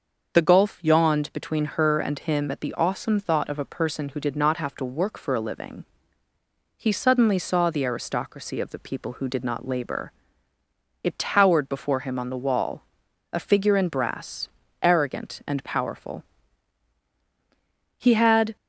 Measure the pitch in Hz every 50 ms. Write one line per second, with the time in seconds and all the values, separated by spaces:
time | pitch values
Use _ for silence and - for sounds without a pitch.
0 | _ _ _ _ _ _ _ 170 160 165 175 190 208 - - _ - 156 156 165
1 | 165 160 151 147 147 - _ 165 - - 160 151 151 147 - - 156 156 151 151
2 | - - 147 - - - 151 147 147 147 139 - - - - - 160 180 196 -
3 | - 226 214 202 - - 165 151 - - 147 147 139 _ - - 165 156 - -
4 | 147 139 - 151 143 147 131 143 147 151 160 - 165 139 _ - 131 127 127 151
5 | 185 214 - - - - 131 117 110 113 85 - 50 50 - 92 170 _ _ _
6 | _ _ _ _ _ _ _ _ _ _ _ _ _ _ _ _ - 220 202 -
7 | - 254 254 240 233 214 196 185 - - - 180 175 170 156 147 135 127 120 123
8 | - - - 123 131 - - 120 - - 135 113 98 - - - _ - 139 131
9 | - 117 123 - 135 127 131 123 123 120 120 - - 131 131 127 120 - - -
10 | - - _ _ _ _ _ _ _ _ _ _ _ _ _ _ _ _ _ _
11 | - 175 - - - - - 202 196 190 175 156 139 _ 139 135 - - 139 131
12 | - 135 127 127 123 123 131 127 127 135 127 117 92 - - - _ _ _ _
13 | _ _ _ _ _ _ - 175 - - 208 202 190 208 202 196 185 170 - 135
14 | 123 - - - - - - - - - _ _ _ _ _ _ - 170 175 165
15 | 147 131 - - - - - - - - 143 135 - - - 135 127 - - -
16 | _ - - - - _ _ _ _ _ _ _ _ _ _ _ _ _ _ _
17 | _ _ _ _ _ _ _ _ _ _ _ _ _ _ _ _ _ _ _ _
18 | - 254 226 214 233 226 226 226 220 214 220 _ _